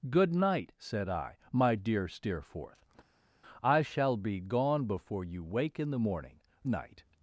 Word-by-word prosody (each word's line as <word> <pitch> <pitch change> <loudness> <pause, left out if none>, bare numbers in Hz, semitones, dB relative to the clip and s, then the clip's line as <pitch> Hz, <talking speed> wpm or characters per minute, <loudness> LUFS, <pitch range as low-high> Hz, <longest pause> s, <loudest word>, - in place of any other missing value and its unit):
'Good 175 +4 +6
night!' 185 -1 +2
said 100 -4 -4
I, 90 -3 -4
'my 125 -2 +5
dear 105 -2 0
Steerforth! 80 -1 -8 0.8
I 150 +3 +7
shall 135 -3 +1
be 100 -2 -3
gone 130 +7 +2
before 100 0 -4
you 90 -1 -8
wake 125 - -2
in 150 -1 -1
the 130 - -2
morning. 90 - -3 0.3
Night! - - -4
115 Hz, 150 wpm, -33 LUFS, 95-145 Hz, 0.8 s, I